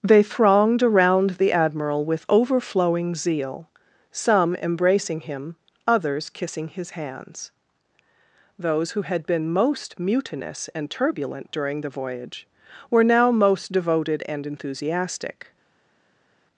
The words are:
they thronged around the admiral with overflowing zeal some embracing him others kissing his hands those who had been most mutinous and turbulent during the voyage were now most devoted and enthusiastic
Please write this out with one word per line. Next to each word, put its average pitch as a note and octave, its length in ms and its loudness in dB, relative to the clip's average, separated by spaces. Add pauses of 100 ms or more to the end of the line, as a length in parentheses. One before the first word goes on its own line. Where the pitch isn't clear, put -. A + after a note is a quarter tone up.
they G#3 200 8
thronged G#3+ 580 4
around F#3+ 500 4
the F#3+ 200 0
admiral D3+ 520 0
with D#3+ 260 -4
overflowing F3+ 880 0
zeal D3+ 520 -6 (440)
some F3+ 440 2
embracing F3 640 0
him D3 360 -10 (320)
others D#3+ 400 0
kissing D#3+ 400 -8
his F3 220 -12
hands - 600 -12 (1040)
those E3 360 -2
who G#3 100 -4
had E3 240 -4
been E3 260 -2
most A#3+ 460 -2
mutinous F3 760 -4
and D3+ 160 -6
turbulent C#3 640 -6
during D3 300 -4
the D3 80 -8
voyage B2+ 580 -10 (440)
were A3+ 140 4
now A#3+ 280 4
most G3+ 400 2
devoted D#3+ 540 0
and D3 200 -6
enthusiastic D3 1040 -6 (1080)